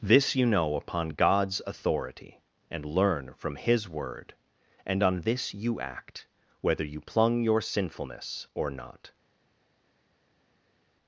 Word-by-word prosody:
This 120 +8 +7
you 130 -2 +4
know 85 -9 +3
upon 85 -2 -3
God's 95 +5 +3
authority, - - -4 0.3
and 80 -3 -6
learn 75 -5 +1
from - - -5
his 115 -4 +2
word; 80 -3 -8 0.5
and 95 +1 0
on 95 -2 +3
this 120 +5 -1
you 115 +3 -2
act, 65 -2 -9 0.3
whether 80 - +1
you 75 0 -7
plung 115 +6 +2
your 110 0 +4
sinfulness 95 -6 -4
or 75 - -2
not. 70 - -13
95 Hz, 125 wpm, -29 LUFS, 75-110 Hz, 0.5 s, This